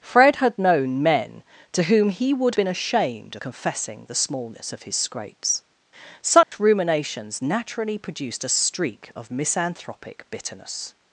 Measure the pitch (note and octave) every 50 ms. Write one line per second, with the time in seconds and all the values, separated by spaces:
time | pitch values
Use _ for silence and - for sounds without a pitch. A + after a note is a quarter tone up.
0 | - - - A#3+ C4 C#4+ C#4+ - C4 A#3+ - - F#3 F#3 F3 D3 C3+ C3 C3 C3+
1 | D3 D#3+ D#3 B2+ A2 A#2 A#2 A#2 - _ - - - _ - - E3+ D#3+ A3+ G#3+
2 | G#3 G#3 F#3 - B3 C4+ C#4+ B3+ B3+ B3 A3+ - G3 F#3 F3+ - - - - A3+
3 | F3+ C3+ A#2 G#2+ G#2+ G#2+ - G#2 - C3+ A#2+ - - E3+ - - - - G#2+ A2+
4 | A#2 - - - - - D3 C3 A#2+ A2+ G#2+ - - - - - - G#2 G2 -
5 | - - - B2 G#2 - - _ - - - - _ _ _ _ _ _ _ -
6 | - - - - - - - A3+ A3 _ - - G#3 G#3+ G#3+ G3+ F3+ E3+ D#3+ D3+
7 | D3 - - - G#2+ G#3+ G#3 - B2+ C#3 F#3 A#3 A#3 - - A#3 A3 G#3+ G#3+ G3+
8 | - - D#3+ - C#3+ A#2+ - - - B2+ - - - - - - F3 B2+ G2+ _
9 | - - - - A#2 - B2+ B2+ D3+ - - F#3+ E3+ F3 E3+ - - - A2 _
10 | - - - - - _ - G2+ - - - F#2+ F2+ - - - - - _ _
11 | _ _